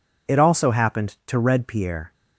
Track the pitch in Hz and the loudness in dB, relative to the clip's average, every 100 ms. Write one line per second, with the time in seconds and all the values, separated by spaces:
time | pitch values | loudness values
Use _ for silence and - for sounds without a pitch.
0 | _ _ - 139 160 165 139 117 113 113 | _ _ -2 4 4 4 0 2 0 -2
1 | 104 - - 123 120 127 123 113 90 82 | -6 -10 -6 -2 0 0 -2 -6 -4 -6
2 | 80 _ _ | -10 _ _